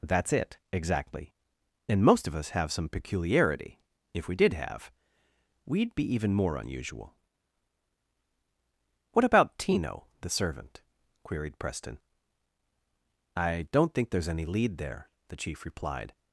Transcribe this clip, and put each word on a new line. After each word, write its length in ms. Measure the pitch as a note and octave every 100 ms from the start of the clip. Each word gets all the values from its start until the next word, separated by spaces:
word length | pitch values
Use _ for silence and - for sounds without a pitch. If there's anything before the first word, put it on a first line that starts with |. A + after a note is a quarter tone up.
"That's 320 | - F#2 -
it, 240 | C#3 - - _
exactly 600 | F#2+ D#2+ D#2+ - D2 - _ _ _ _ _ -
and 140 | G2+
most 200 | B2 A#3
of 80 | -
us 180 | D#2 D2+
have 200 | F#2+ D#2+
some 160 | - D#2+
peculiarity. 880 | - - G2 E2+ C#3+ A#2+ C#2 - - _ _ _
If 160 | F2 -
we 60 |
did 180 | F#2 G#3
have 380 | D#2 C2 - - _ _ _ _ _ _ _
we'd 300 | - E3+ A#3
be 80 | -
even 320 | D3 A#2+ G#2
more 220 | G2+ F#2 C#2
unusual." 580 | A1+ C2 B1 A#1 G1+ _ _ _ _ _ _ _ _ _ _ _ _ _ _ _ _ _ _ _ _
"What 120 | A#3
about 320 | B3 G#3+ D3+ -
Tino, 480 | - A2+ D2 G1+ _ _
the 80 | -
servant?" 540 | - F#2 C2 - - _ _ _ _
queried 340 | - D#2 D2+ -
Preston. 420 | C2 - - A1+ _ _ _ _ _ _ _ _ _ _ _ _ _
"I 340 | - E2+ E2+ E2
don't 240 | C#3 E3
think 160 | - A#2
there's 180 | F#2 E2
any 160 | E2
lead 320 | D#2+ G2+ A#2 D#2+
there," 320 | C#2+ A1+ - _ _
the 80 | -
chief 280 | - D2+
replied. 480 | - - D2+ C2+ G#1 _ _